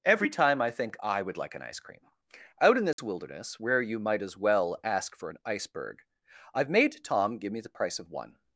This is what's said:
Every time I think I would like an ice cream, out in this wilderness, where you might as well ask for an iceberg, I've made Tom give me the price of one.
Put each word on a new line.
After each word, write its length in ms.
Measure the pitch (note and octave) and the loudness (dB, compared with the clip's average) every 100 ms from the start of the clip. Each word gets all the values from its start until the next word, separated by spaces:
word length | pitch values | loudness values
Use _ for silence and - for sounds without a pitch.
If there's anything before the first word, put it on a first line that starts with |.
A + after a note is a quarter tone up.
Every 280 | - D3+ G3+ | 4 4 2
time 320 | D#3 D3 C#3 | 4 4 4
I 80 | A#2+ | 0
think 260 | A#2 A#2 - | -2 -6 -4
I 200 | G#2 G2 | -2 -2
would 140 | F#2+ E2 | -2 -6
like 200 | C#2 C#2 | -8 -8
an 60 | |
ice 180 | A#1+ - | -12 -14
cream, 180 | - - _ _ _ - - _ | -16 -20 _ _ _ -20 -20 _
out 160 | F#3 B3+ | 4 6
in 80 | |
this 180 | F#3+ D3 | 0 -2
wilderness, 560 | A2+ F2+ D2 D2 A2+ - | -4 -6 -8 -12 -14 -6
where 240 | A2+ B2+ | 0 2
you 160 | A2+ A2+ | 0 -2
might 240 | G#2+ G#2+ | 0 -2
as 140 | G2 F#2+ | -2 0
well 420 | G#2 G#2 F2 - | 4 4 2 -2
ask 320 | A2 G2 - - | -2 -2 -4 -10
for 120 | E2 | -12
an 100 | E2 | -10
iceberg, 580 | A#2 G2+ - - A#1 - _ _ _ - - | -6 -6 -6 -10 -10 -12 _ _ _ -20 -8
I've 160 | - C#3 | -4 2
made 340 | G3+ D4 - | 2 2 -2
Tom 360 | - A2+ G2+ A#2 | -2 2 2 -2
give 120 | G2+ | -6
me 100 | A2+ | -6
the 80 | - | -10
price 280 | - F#2 - | -4 -4 -4
of 140 | E2 | -10
one. 260 | D2 A1 _ _ | -12 -12 _ _